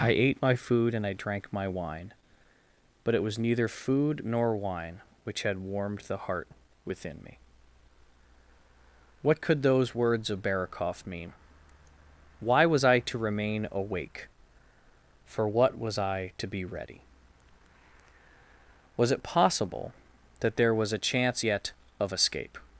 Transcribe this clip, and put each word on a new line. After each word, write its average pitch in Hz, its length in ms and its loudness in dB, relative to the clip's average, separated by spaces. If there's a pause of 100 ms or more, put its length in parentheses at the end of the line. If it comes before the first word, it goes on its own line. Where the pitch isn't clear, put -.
I 113 60 4
ate 131 320 4
my 131 140 4
food 117 400 2
and 107 100 -2
I 101 80 -2
drank 101 380 -6
my 98 160 -2
wine, 90 460 -6 (920)
but 117 80 4
it 101 80 2
was 107 160 -2
neither 117 300 2
food 143 580 0
nor 117 300 2
wine 90 460 -6 (240)
which - 180 -6
had 95 200 -2
warmed 101 440 -4
the 98 100 -4
heart 90 300 -6 (360)
within - 400 -8
me. - 140 -18 (1800)
What 156 200 4
could 147 200 2
those 131 340 4
words 117 360 2
of 98 120 -4
Barakoff 92 640 -2
mean? 85 280 -10 (1040)
Why 123 260 4
was 151 200 4
I 123 160 8
to - 180 -8
remain 107 540 -2
awake? 98 560 -6 (1000)
For 107 220 -2
what 117 280 4
was 113 220 -4
I 95 380 -2
to - 100 -6
be 95 160 -6
ready? - 400 -10 (1900)
Was 120 140 4
it - 100 0
possible - 760 0 (440)
that 113 160 0
there 117 200 4
was 110 180 0
a 104 60 -4
chance 123 460 -2
yet 104 300 0 (260)
of 98 140 -2
escape? - 460 -2 (220)